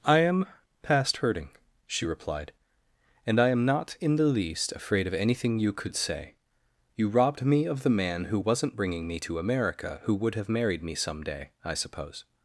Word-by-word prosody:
"I 150 +2 +8
am 180 +4 +3 0.3
past 140 -4 +3
hurting," 95 - -1 0.4
she - - -2
replied, - - -6 0.7
"and 110 +1 +3
I 120 +1 +7
am 120 -1 +3
not 135 +3 0
in 150 -3 +3
the 155 0 +4
least 105 - +1
afraid 95 -2 0
of 95 - -4
anything 115 +3 +1
you 105 -1 +1
could - - -8
say. - - -2 0.6
You 110 - +1
robbed 125 +5 +3
me 145 +2 +5
of 135 -4 -3
the 140 - +5
man 90 -5 0
who 105 +3 -1
wasn't 120 +9 0
bringing 85 -4 -3
me 85 0 -5
to 85 -1 -5
America 120 +8 -2
who 110 - +2
would 115 +2 -1
have 105 -2 -5
married 110 -8 0
me 80 -1 -7
some 75 +1 -3
day, - - -8
I - - -4
suppose. - - -6
115 Hz, 195 wpm, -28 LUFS, 95-135 Hz, 0.7 s, I